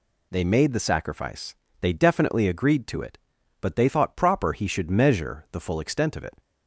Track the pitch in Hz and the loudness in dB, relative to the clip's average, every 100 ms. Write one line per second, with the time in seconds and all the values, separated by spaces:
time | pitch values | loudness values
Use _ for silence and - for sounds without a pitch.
0 | _ _ _ 92 87 113 147 117 - 82 | _ _ _ -2 2 4 4 0 0 -2
1 | - - 64 - - - _ _ 90 82 | -2 -8 -10 -10 -16 -18 _ _ -2 4
2 | 170 165 156 117 98 87 135 151 113 - | 4 4 0 2 0 2 0 0 -2 -8
3 | 58 - _ _ _ _ 95 101 131 156 | -10 -16 _ _ _ _ -4 2 2 2
4 | - - 180 190 85 - 98 - 85 98 | 0 2 0 2 -2 -2 -4 -4 0 4
5 | 143 101 69 73 _ 92 - 80 78 - | 4 2 -2 -10 _ -10 -6 -6 -4 -2
6 | 151 82 - _ _ _ | -4 -4 -14 _ _ _